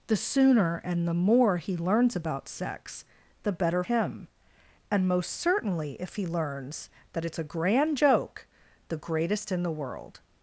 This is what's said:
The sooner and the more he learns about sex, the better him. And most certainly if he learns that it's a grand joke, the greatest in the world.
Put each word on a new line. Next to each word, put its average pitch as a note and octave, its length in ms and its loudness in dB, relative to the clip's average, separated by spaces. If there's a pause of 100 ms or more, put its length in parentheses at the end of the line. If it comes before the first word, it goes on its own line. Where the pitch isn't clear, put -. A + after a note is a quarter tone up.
The A3 100 2
sooner A#3 640 4
and E3+ 240 -2
the E3+ 60 0
more G3 440 4
he F3 200 -4
learns G#3+ 380 2
about D3+ 340 -6
sex, - 560 -10 (380)
the G#3 80 0
better F3 320 0
him. F3+ 460 -2 (640)
And F#3 160 2
most F3+ 320 0
certainly F3+ 600 -2
if - 160 -10
he F#3+ 120 -4
learns D3 640 -6 (240)
that - 120 -4
it's E3 140 -6
a D#3+ 40 -4
grand G#3+ 540 0
joke, A#3+ 500 2 (420)
the D#3+ 80 -2
greatest E3 540 -2
in F3 120 -2
the F3 80 -2
world. B2+ 500 -8 (220)